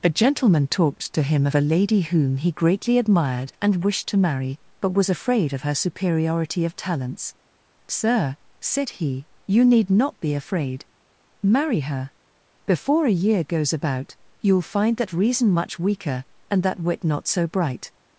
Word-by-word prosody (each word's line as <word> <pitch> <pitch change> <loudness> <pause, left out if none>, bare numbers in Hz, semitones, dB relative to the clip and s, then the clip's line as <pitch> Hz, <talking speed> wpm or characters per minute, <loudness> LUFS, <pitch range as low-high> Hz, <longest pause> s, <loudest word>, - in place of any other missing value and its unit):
A 175 - +5
gentleman 220 - +4
talked 150 0 -1
to 155 - +1
him 145 0 +2
of 140 +1 -1
a 145 - +5
lady 185 +8 +3
whom 155 -6 +1
he 170 +5 0
greatly 195 +10 +2
admired 150 - +1
and 200 -3 +1
wished 200 -1 0
to 200 - +1
marry, 135 -7 0 0.2
but 190 -2 -1
was 195 -1 +2
afraid 195 - 0
of 135 0 -6
her 145 0 -1
superiority 165 0 -1
of 170 0 -3
talents. 135 -8 -5 0.5
'Sir, 220 - 0 0.2
(said 280 -7 -2
he) 135 -3 -4 0.2
you 210 +5 +4
need 235 -5 +5
not 235 +9 +2
be 150 -2 -1
afraid; 145 -3 -4 0.6
marry 240 - +2
her. 135 -1 -5 0.5
Before 305 +3 +1
a 205 -10 +2
year 200 -3 +2
goes 155 0 -1
about, 140 -4 -4 0.2
you'll 190 -4 +2
find 210 +3 +1
that 220 -6 -3
reason 230 +6 +2
much 175 +1 -1
weaker, 170 -9 -2 0.3
and 195 -3 +2
that 185 -1 -2
wit 170 +1 -3
not 150 -3 -1
so 175 -2 +2
bright.' 165 -7 -3
175 Hz, 170 wpm, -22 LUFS, 145-205 Hz, 0.6 s, A